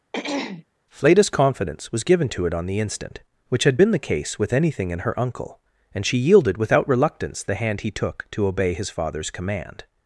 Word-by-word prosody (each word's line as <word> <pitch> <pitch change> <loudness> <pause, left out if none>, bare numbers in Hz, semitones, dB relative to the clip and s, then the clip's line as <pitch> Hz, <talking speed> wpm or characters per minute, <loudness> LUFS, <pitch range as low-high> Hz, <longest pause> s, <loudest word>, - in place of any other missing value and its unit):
Fleda's 205 +3 +5
confidence 135 -2 -1
was 115 -1 -3
given 170 -4 +3
to 90 -4 -4
it 85 - -1
on 85 0 -4
the 95 +3 -4
instant, 110 -2 -6 0.3
which 125 - +1
had 145 -4 +3
been 200 +4 +6
the 190 - +2
case 75 - -4
with 105 +3 -2
anything 125 - 0
in 85 0 -6
her - - -4
uncle, 120 0 -6 0.3
and 100 +1 -6
she 125 - +1
yielded 180 - +6
without 110 -1 +2
reluctance - - 0
the 100 - -3
hand 110 -2 -3
he 110 - -4
took - - -6
to 105 -2 -1
obey 95 -1 -1
his - - -6
father's 75 +1 -5
command. 100 +3 -8
110 Hz, 195 wpm, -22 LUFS, 95-135 Hz, 0.3 s, been